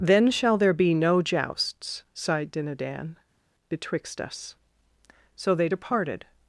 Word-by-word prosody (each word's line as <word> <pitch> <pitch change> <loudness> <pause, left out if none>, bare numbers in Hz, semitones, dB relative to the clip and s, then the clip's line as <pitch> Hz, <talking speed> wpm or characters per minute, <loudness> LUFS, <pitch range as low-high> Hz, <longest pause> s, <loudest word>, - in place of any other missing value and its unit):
Then 205 +7 +7
shall 235 -3 +3
there 200 -3 +5
be 175 -1 +4
no 170 +3 +4
jousts, 170 - -2
sighed 155 -2 -2
Dinadan, 150 +1 -7 0.5
betwixt - - -6
us. - - -9 0.8
So 190 - +1
they 170 -1 +1
departed. 185 +2 -2
175 Hz, 120 wpm, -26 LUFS, 160-190 Hz, 0.8 s, Then